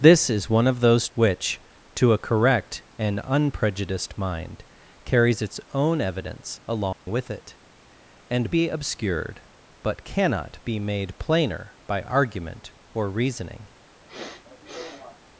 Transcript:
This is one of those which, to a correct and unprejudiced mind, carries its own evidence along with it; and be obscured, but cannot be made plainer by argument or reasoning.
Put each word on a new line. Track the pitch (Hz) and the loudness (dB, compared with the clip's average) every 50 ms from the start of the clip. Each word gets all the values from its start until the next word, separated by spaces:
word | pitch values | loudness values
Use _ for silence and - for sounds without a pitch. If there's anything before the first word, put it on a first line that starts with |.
This | 135 156 175 160 - - | 12 10 10 10 6 0
is | 113 104 - - | 0 -2 2 2
one | 110 110 120 | 4 4 4
of | 131 127 123 | 4 2 4
those | 120 117 117 120 - - - | 4 6 6 4 2 -2 2
which, | 120 113 104 92 - - - - - - - - - - - - | 2 4 4 4 0 -4 -6 -8 -8 -12 -20 -20 -20 -20 -14 0
to | - 127 120 | 2 4 4
a | 110 104 | 4 2
correct | - - 117 107 113 131 127 104 - - - - - - - | 2 0 2 4 4 4 2 2 0 -6 -14 -16 -16 -18 -8
and | - 110 104 101 101 - | -4 -2 -2 -2 -4 -2
unprejudiced | - 131 147 147 143 - - - 107 95 98 101 87 95 92 - - - | 0 0 0 0 0 0 0 -2 -2 0 -2 -4 -4 -4 -6 -6 -8 -6
mind, | - 98 95 87 82 82 85 92 - - - - - - - - - - | -4 -4 -4 -4 -4 -8 -10 -12 -16 -18 -20 -20 -20 -20 -20 -20 -16 -6
carries | - 131 120 117 120 117 - | 0 4 4 4 4 2 0
its | - 98 - - - _ | -4 -8 -8 -14 -14 _
own | - 135 143 160 165 156 | -2 0 0 0 0 0
evidence | 110 95 85 95 90 90 - - - - - - - - | -2 -2 -4 -4 -8 -8 -12 -12 -14 -16 -16 -14 -8 -6
along | 117 110 101 95 95 - - 90 | -4 -2 -2 -4 -4 -6 -8 -4
with | 101 127 123 - | -4 -4 -4 -6
it; | 107 - - - - - - - - - _ - - - - - - - - - | -12 -12 -12 -20 -20 -20 -20 -20 -20 -20 _ -20 -20 -20 -20 -20 -20 -20 -8 -4
and | 120 123 120 98 | -2 -2 0 0
be | 170 165 165 156 | 2 0 0 0
obscured, | 160 151 147 - - - 113 98 87 80 - - - - - - - - - - - _ - | -2 -6 -6 -8 -6 -4 -2 -2 -2 -2 -4 -6 -10 -14 -20 -20 -20 -20 -20 -20 -20 _ -4
but | 110 104 - | -4 -4 -4
cannot | - - - 196 196 165 117 87 71 - - - - | -10 -6 0 0 2 2 2 0 -4 -8 -14 -10 -6
be | 120 113 107 | -6 -4 -4
made | 104 104 104 101 98 92 - - | -2 -2 -2 -2 -4 -6 -8 -10
plainer | - - 160 170 160 113 80 87 92 101 - - - | -2 0 2 2 2 0 -2 -6 -10 -16 -20 -20 -6
by | - 101 98 | -4 -4 -4
argument | - - 127 139 139 117 101 98 82 82 - - - - - - - - - | -4 0 0 0 0 0 -2 -8 -8 -8 -12 -14 -18 -20 -20 -20 -20 -8 -6
or | 113 104 98 | -4 -4 -2
reasoning. | 95 110 120 135 123 - 90 - - - 104 - - - - - - - - - - - - - - - - - - - - - - - 165 - 294 277 - - - - - - - | -2 -2 -2 -2 -2 -6 -10 -10 -12 -16 -18 -20 -20 -20 -20 -20 -20 -20 -20 -18 -16 -14 -14 -14 -16 -18 -20 -20 -20 -20 -20 -18 -16 -14 -14 -14 -16 -18 -20 -20 -20 -20 -20 -20 -20